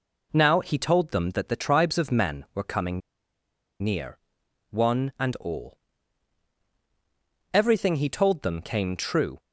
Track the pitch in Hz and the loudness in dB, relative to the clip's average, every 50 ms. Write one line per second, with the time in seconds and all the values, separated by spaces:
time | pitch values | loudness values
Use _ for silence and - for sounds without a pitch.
0 | _ _ _ _ _ _ - 156 151 151 160 180 - - 151 135 - - 170 180 | _ _ _ _ _ _ 2 4 4 6 4 2 0 -2 -4 -4 2 2 2 2
1 | 170 151 - 92 87 90 92 104 92 - 120 - - - 143 151 170 165 - 175 | 2 2 0 0 0 0 -2 -4 -2 -4 -6 -4 0 0 2 2 2 2 0 -4
2 | 156 - 127 117 101 80 71 71 69 _ _ 98 98 - - 107 90 90 90 92 | -2 0 2 2 2 0 -2 -8 -12 _ _ -8 -8 -4 -4 -4 -2 -2 -4 -4
3 | - _ _ _ _ _ _ _ _ _ _ _ _ _ _ _ 98 107 101 82 | -6 _ _ _ _ _ _ _ _ _ _ _ _ _ _ _ -2 -2 -2 -2
4 | 67 62 - _ _ _ _ _ _ _ _ _ _ _ - 107 113 117 120 127 | -4 -8 -14 _ _ _ _ _ _ _ _ _ _ _ -2 0 0 2 2 0
5 | 131 135 - - 135 127 120 - - 87 82 69 60 64 - _ _ _ _ _ | -2 -4 -4 -4 -4 -4 -4 -6 -6 -6 -6 -6 -8 -12 -18 _ _ _ _ _
6 | _ _ _ _ _ _ _ _ _ _ _ _ _ _ _ _ _ _ _ _ | _ _ _ _ _ _ _ _ _ _ _ _ _ _ _ _ _ _ _ _
7 | _ _ _ _ _ _ _ _ _ _ - 196 214 233 226 - - 185 170 139 | _ _ _ _ _ _ _ _ _ _ 0 2 4 4 2 2 2 0 0 0
8 | 147 139 - - 196 196 190 151 - 92 85 82 - - - 107 98 92 92 90 | -2 -2 0 2 2 2 2 0 -2 -4 -4 -4 -6 -4 -2 -2 -2 -2 -4 -4
9 | - - - 165 120 76 65 - _ _ | -6 -2 0 0 0 0 -4 -12 _ _